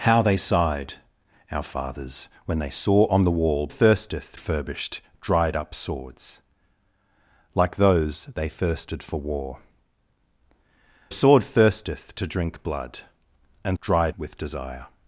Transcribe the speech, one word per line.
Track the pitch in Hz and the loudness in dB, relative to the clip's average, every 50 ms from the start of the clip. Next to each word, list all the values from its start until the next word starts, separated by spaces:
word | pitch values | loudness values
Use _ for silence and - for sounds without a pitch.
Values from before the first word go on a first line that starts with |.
How | - 117 117 117 104 | 4 4 4 4 4
they | 104 98 | 4 2
sighed, | 92 - - 101 87 85 80 73 71 69 - - - _ _ _ _ _ _ _ _ _ _ | 2 2 2 2 2 2 0 -2 -4 -6 -10 -14 -20 _ _ _ _ _ _ _ _ _ _
our | 78 76 | -8 -8
fathers, | 69 - - 67 67 67 62 71 67 64 65 - - - _ - _ | -8 -6 -8 -8 -8 -8 -8 -10 -10 -8 -8 -8 -8 -10 _ -14 _
when | - 85 | -4 -4
they | 80 73 69 | -4 -2 -2
saw | - - - 107 98 101 107 - | -2 -2 0 4 4 4 4 4
on | 95 98 95 | 4 2 2
the | 90 | 2
wall | 85 85 80 80 73 71 73 | 2 0 0 0 0 -2 -4
thirsteth | 71 - - 117 110 110 98 - - 82 78 - - - | -6 0 4 4 4 4 4 0 -6 -6 -10 -10 -12 -18
furbished, | - - - 82 73 71 - 71 - - - - - _ _ _ _ | -12 -6 -4 -4 -4 -4 -6 -8 -8 -8 -8 -10 -12 _ _ _ _
dried | - - 92 85 82 80 73 | -2 0 2 2 2 0 -2
up | 76 76 _ | -4 -8 _
swords! | - - - - 80 67 65 65 - - - - - - _ _ _ _ _ _ _ _ _ _ _ _ _ _ _ _ _ _ _ _ _ _ _ | -6 -6 -4 -4 -6 -8 -10 -14 -10 -8 -6 -6 -6 -8 _ _ _ _ _ _ _ _ _ _ _ _ _ _ _ _ _ _ _ _ _ _ _
Like | 95 90 90 - | 0 0 0 2
those | - 101 98 92 85 78 78 73 - - - - | 4 4 6 6 4 2 0 -4 -4 -6 -6 -6
they | 82 80 78 | -6 -6 -6
thirsted | - - 92 85 80 - - - 80 71 - | -4 -2 -2 -2 -2 -2 -4 -8 -8 -10 -8
for | - - 76 | -8 -8 -6
war. | 71 73 73 71 67 67 67 - _ _ _ _ _ _ _ _ _ _ _ _ _ _ _ _ _ _ _ _ _ _ _ _ _ _ _ _ _ _ | -6 -6 -6 -6 -6 -8 -12 -16 _ _ _ _ _ _ _ _ _ _ _ _ _ _ _ _ _ _ _ _ _ _ _ _ _ _ _ _ _ _
A | |
sword | - - - 135 143 127 | -2 2 6 8 8 6
thirsteth | 104 - - 120 110 107 - - - - 73 - - - - | 6 2 4 6 6 6 4 2 -4 -6 -8 -8 -12 -14 -8
to | - 101 | -8 -6
drink | 80 - 92 85 82 - - | -4 -2 -2 -2 -2 -6 -8
blood, | _ 82 76 69 64 62 - - - _ _ _ _ _ _ _ _ _ _ _ _ | _ -6 -6 -6 -8 -10 -14 -18 -20 _ _ _ _ _ _ _ _ _ _ _ _
and | 95 92 - | -4 -4 -4
dried | - - 92 85 82 80 73 | 0 0 2 2 2 0 -2
with | - 78 71 - | -6 -12 -12 -8
desire." | - 80 73 78 69 65 65 65 64 65 - _ _ _ | -8 -8 -8 -6 -8 -8 -10 -12 -14 -16 -20 _ _ _